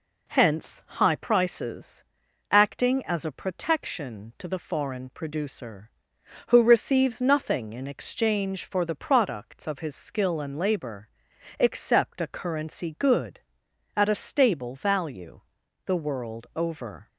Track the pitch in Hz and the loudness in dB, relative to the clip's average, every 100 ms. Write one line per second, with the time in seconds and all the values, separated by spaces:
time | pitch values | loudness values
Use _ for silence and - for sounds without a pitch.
0 | _ _ _ - 180 156 - - _ - | _ _ _ 4 4 2 -6 -14 _ 0
1 | 190 156 - 214 214 - 123 92 - - | 0 0 0 2 2 -2 -6 -6 -12 -18
2 | _ _ _ _ _ 208 208 - 247 262 | _ _ _ _ _ 4 4 2 0 0
3 | - 170 160 - 147 - - 320 - - | -2 -2 -4 -4 -6 -4 0 0 -2 -8
4 | 135 107 110 _ 170 180 - 160 139 127 | -8 -8 -12 _ -6 -6 -4 -4 -2 -6
5 | 127 - 156 151 147 - 120 101 107 _ | -10 -8 -6 -4 -6 -8 -12 -12 -18 _
6 | _ _ _ - - 240 226 233 - 262 | _ _ _ -20 6 6 8 6 6 2
7 | 262 233 254 285 - 151 110 117 135 139 | 2 2 2 2 2 -4 -4 -6 -8 -8
8 | - - 220 208 196 190 - 190 165 160 | -8 -2 0 0 -2 -4 -4 -2 -2 -4
9 | - 262 185 110 - - - 143 160 - | 2 2 4 -4 -12 -10 -8 -6 -6 -6
10 | - - 190 160 143 139 196 208 123 101 | -6 -2 0 0 -4 -2 -2 -2 -4 -10
11 | 107 _ _ _ - - 233 - - 214 | -16 _ _ _ -20 0 0 0 2 2
12 | 131 - 165 - 180 156 156 - 170 151 | 2 -6 -8 -6 -4 -4 -6 -6 -8 0
13 | 277 202 110 - _ _ _ _ _ - | 2 2 0 -14 _ _ _ _ _ 0
14 | 208 208 - - 254 147 123 135 202 196 | 2 0 -2 4 4 2 -6 -4 -2 -2
15 | 165 107 82 60 _ _ _ _ - 180 | -2 -8 -12 -14 _ _ _ _ -4 -2
16 | 147 135 117 113 - 165 170 156 117 82 | -2 -4 -4 -8 -8 -4 -4 -4 -8 -10
17 | - | -16